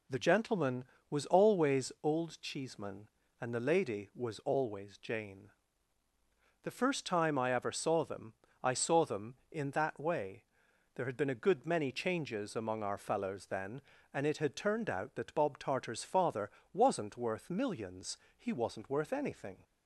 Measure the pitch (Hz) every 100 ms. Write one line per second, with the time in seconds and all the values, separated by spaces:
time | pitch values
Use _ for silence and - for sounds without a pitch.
0 | _ 131 170 196 - 202 135 127 127 _
1 | _ 147 139 180 214 190 147 135 123 -
2 | 151 160 165 - - 147 131 - 101 98
3 | 104 _ _ _ 120 117 123 180 175 104
4 | 101 - 120 104 - 139 123 101 101 95
5 | - 113 104 98 101 _ _ _ _ _
6 | _ _ _ _ _ _ 165 - 254 262
7 | - 175 160 143 127 123 117 - 165 165
8 | 139 110 110 _ _ _ 127 127 - 165
9 | 151 107 107 - _ 165 139 151 156 -
10 | 147 160 98 98 _ _ _ _ _ -
11 | 127 131 139 117 196 175 156 170 139 -
12 | 185 180 131 110 104 120 110 110 104 101
13 | - 107 95 95 - 98 95 131 - -
14 | _ 143 147 151 151 - 208 220 196 92
15 | 104 - 117 - 151 135 - 131 - 113
16 | - 190 170 113 104 - _ 170 254 165
17 | 104 - 120 110 - 180 277 143 95 92
18 | 98 - _ _ 240 170 107 - 104 139
19 | 151 269 247 - 104 92 _ _